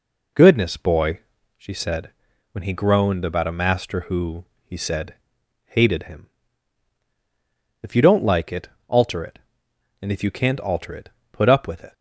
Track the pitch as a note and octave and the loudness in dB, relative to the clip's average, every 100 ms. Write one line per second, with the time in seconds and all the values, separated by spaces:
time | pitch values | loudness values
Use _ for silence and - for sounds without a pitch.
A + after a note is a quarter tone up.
0 | _ _ _ - F3+ C3+ F2+ - F2+ E2 | _ _ _ 6 6 6 -4 -2 0 2
1 | D#2 E2 _ _ _ _ - F#2+ - E2 | 0 -4 _ _ _ _ -14 -10 -6 -8
2 | - _ _ _ _ G#2 F2+ F2+ G2+ G2+ | -10 _ _ _ _ -10 -8 -4 2 2
3 | G2+ F#2 F2 E2+ E2 E2+ F2+ F#2 - F#2 | 2 -2 -4 -2 -4 -2 -2 -2 -4 -8
4 | - F2+ E2+ E2+ - _ _ F2+ - D#2+ | -4 -4 -4 -8 -16 _ _ -12 -6 -6
5 | F2 - _ _ _ _ _ - A#2 E2+ | -8 -16 _ _ _ _ _ 2 2 2
6 | - E2 - _ _ _ _ _ _ _ | -8 -20 -20 _ _ _ _ _ _ _
7 | _ _ _ _ _ _ _ _ G#2+ A#2+ | _ _ _ _ _ _ _ _ -4 4
8 | D#3 G3+ G2+ F2 - F2+ - _ _ A#2+ | 6 4 2 0 -2 -10 -12 _ _ 0
9 | A#2+ F2 D#2+ _ _ _ _ _ _ _ | 0 -4 -10 _ _ _ _ _ _ _
10 | G2+ G2+ G2+ - B2+ C3+ G2 F2 - D#2 | -8 -4 -4 -2 -4 -2 -4 -6 -6 -16
11 | - _ _ - G#2+ C3+ - G2 - _ | -18 _ _ 0 2 2 0 -14 -16 _